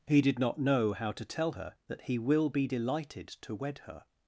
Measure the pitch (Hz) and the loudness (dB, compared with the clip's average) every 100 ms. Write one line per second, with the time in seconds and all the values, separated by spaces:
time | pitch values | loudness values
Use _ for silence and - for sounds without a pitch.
0 | - 147 139 123 123 151 135 135 110 98 | 6 6 6 2 0 2 2 4 2 0
1 | 110 - 110 - 165 117 82 _ - - | -4 -4 -8 -2 -2 -2 -10 _ -12 -10
2 | - 120 117 151 156 143 135 127 117 151 | -4 -2 2 2 2 0 -2 -2 -2 -4
3 | 143 - - - - 107 139 143 - 78 | -6 -12 -14 -14 -10 -6 -6 -8 -14 -16
4 | _ _ | _ _